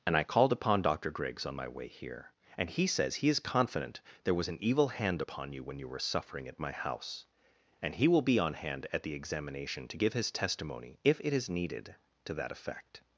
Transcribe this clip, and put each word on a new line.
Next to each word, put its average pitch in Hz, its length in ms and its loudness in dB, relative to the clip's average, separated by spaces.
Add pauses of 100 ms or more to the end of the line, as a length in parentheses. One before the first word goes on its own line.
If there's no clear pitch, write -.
"And 82 100 6
I 78 60 6
called 127 280 6
upon 107 300 4
Doctor 78 300 2
Griggs 65 340 -4
on 69 100 -4
my 65 120 -6
way 62 200 -8
here, 64 440 -12 (260)
and 90 140 -2
he 185 160 0
says - 300 0
he 143 120 4
is 147 100 2
confident - 600 0 (220)
there 95 100 2
was 87 140 0
an 85 120 -6
'evil 135 300 4
hand' 92 320 0
upon 69 320 -6
you 67 120 -8
when 69 160 -8
you 65 100 -8
were 64 100 -8
suffering 71 480 -4
at 67 120 -12
my 73 120 -4
house; - 540 -6 (580)
and 78 140 -4
he 135 100 4
will 165 160 6
be 123 160 6
on 80 140 2
hand 69 400 -6
at 80 100 0
the 76 120 -4
examination 71 760 -6
to 82 100 -10
give 104 140 4
his 120 180 -2
testimony, 69 720 -4
if 151 180 6
it 147 120 0
is 127 160 0
needed, 85 480 -4 (260)
to - 100 -6
that 71 200 -4
effect." - 480 -10 (160)